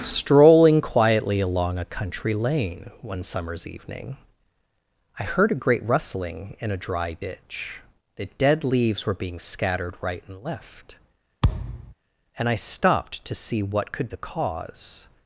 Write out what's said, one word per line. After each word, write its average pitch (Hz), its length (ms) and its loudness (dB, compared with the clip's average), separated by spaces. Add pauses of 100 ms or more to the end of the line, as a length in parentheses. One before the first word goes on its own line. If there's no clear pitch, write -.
Strolling 156 760 8
quietly 110 600 2
along 90 360 0
a 87 80 -4
country - 480 -6
lane 107 560 -4 (120)
one 95 200 -8
summer's 85 460 -4
evening, 92 500 -12 (1000)
I - 40 -6
heard 196 280 0
a 151 100 -2
great 117 220 2
rustling 95 760 -4
in 110 120 -4
a 98 60 -2
dry 85 420 -6
ditch, - 640 -12 (340)
the 101 120 -8
dead 151 360 2
leaves 123 420 2
were 101 100 0
being 87 260 -8
scattered 90 600 -2
right 90 280 -6
and 95 120 -16
left, - 540 -14 (1400)
and 113 80 0
I 117 80 0
stopped - 680 0
to - 100 -6
see - 260 0
what 101 300 -2
could 120 180 -6
the - 100 -12
cause. - 920 -8 (160)